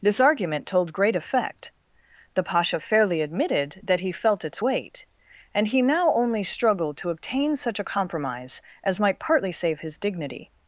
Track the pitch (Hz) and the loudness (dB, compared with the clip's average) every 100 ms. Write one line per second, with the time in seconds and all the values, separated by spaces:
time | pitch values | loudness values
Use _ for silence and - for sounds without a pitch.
0 | 202 208 262 285 175 151 123 185 175 156 | 4 6 4 4 -2 -4 0 0 0 0
1 | 202 180 - 262 - - - _ _ _ | 0 0 -2 -2 -2 -10 -16 _ _ _
2 | _ - _ - 175 175 175 165 - 220 | _ -20 _ -4 0 0 0 -2 2 2
3 | 208 165 151 170 349 175 143 - - 180 | 4 2 -2 -2 0 0 -2 -8 -2 0
4 | 185 175 220 202 151 - 240 208 107 - | 0 0 0 0 -4 -2 -2 -2 -6 -18
5 | - _ _ - _ 208 214 254 254 320 | -20 _ _ -20 _ -2 2 2 4 4
6 | 349 233 240 220 185 - 233 196 156 143 | 4 2 0 0 -2 2 2 2 -2 -2
7 | 175 165 - 269 294 294 240 214 190 208 | -4 -4 -4 0 0 0 -2 -2 -4 -2
8 | 185 165 139 123 127 - - - - 185 | -2 -2 -4 -6 -4 -6 -6 -6 -2 2
9 | 208 - - 311 190 170 170 156 160 - | 2 0 2 2 2 0 -2 -2 -4 -2
10 | 208 180 143 120 - _ | -2 -2 -6 -8 -14 _